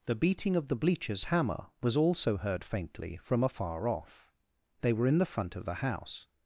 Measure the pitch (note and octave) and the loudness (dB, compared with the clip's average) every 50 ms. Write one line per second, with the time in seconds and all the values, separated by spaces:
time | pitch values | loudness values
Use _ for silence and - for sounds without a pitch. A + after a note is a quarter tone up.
0 | _ - A#2 A2 D#3+ F3+ F#3+ - - G3+ F#3 F3 D3 C3 C#3+ A2 D3+ E3+ F#3 - | _ -2 0 2 2 0 2 2 0 2 2 0 0 0 -2 2 2 2 2 0
1 | - - G#2 F#2+ - - E3+ F3 D3+ G#2 - - - - _ _ - A#2+ A2+ D3 | -2 -4 -2 -2 0 2 2 2 2 0 -2 -4 -8 -14 _ _ 0 2 4 4
2 | D#3 E3+ F3 - - A#2+ G#2 F#2 F2+ G2+ F#2+ F2 - - - G2+ E2+ - - - | 4 4 4 4 4 2 2 0 0 -2 -2 -4 -4 -4 -4 -4 -4 -6 -8 -10
3 | F2 F2 E2+ E2 - - B2+ A#2+ B2+ C3 - - G2 E2+ E2 E2 G2 A#2+ G#2 D#2+ | -10 -8 -10 -12 -2 0 2 2 2 0 0 -2 -4 -4 -4 -2 -2 -2 -2 -2
4 | - - - - - _ _ _ _ _ _ _ _ _ _ _ - A#2+ A2+ G#2+ | -6 -12 -20 -20 -20 _ _ _ _ _ _ _ _ _ _ _ 0 0 2 4
5 | A#2+ C3 D3 E3+ F3+ - - A#2 F#2+ F2 - F#2+ F#2 - F2 - C#3 C3+ G#2 D#2+ | 4 4 4 4 2 2 0 -2 -2 -2 -6 -8 -6 -6 -4 -2 -2 -4 -4 -4
6 | - - - - - _ _ _ _ | -6 -8 -10 -10 -12 _ _ _ _